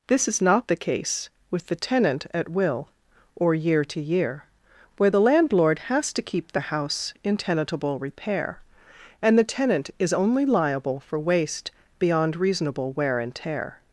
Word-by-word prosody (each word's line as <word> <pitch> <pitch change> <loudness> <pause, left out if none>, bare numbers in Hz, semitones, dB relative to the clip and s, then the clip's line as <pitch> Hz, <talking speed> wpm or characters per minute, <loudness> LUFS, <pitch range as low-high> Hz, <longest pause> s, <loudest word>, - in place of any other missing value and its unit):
This 260 +1 +4
is 210 - +1
not 200 +6 +4
the 170 - +2
case - - -3 0.2
with 180 -1 -4
the 175 - -2
tenant 185 - +1
at 165 -1 -3
will, 180 -2 -1 0.5
or 170 -1 +2
year 160 -2 +2
to 155 +2 -7
year, 150 -3 -2 0.5
where 200 0 +5
the 200 0 +3
landlord 205 - +5
has 285 +4 -1
to - - -2
keep 165 -3 -6
the 145 - -3
house 150 0 -2
in 205 0 +1
tenantable 155 -7 -2
repair, 150 - -5 0.6
and 220 +1 +6
the 230 - +8
tenant 225 - -1
is 185 -3 +1
only 230 +10 +3
liable 140 - +1
for 155 +3 -5
waste 165 -1 -1 0.3
beyond 160 -3 +2
reasonable 160 -8 -1
wear 135 -4 0
and 120 +2 -6
tear. 155 -3 -7
170 Hz, 165 wpm, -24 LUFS, 150-200 Hz, 0.6 s, the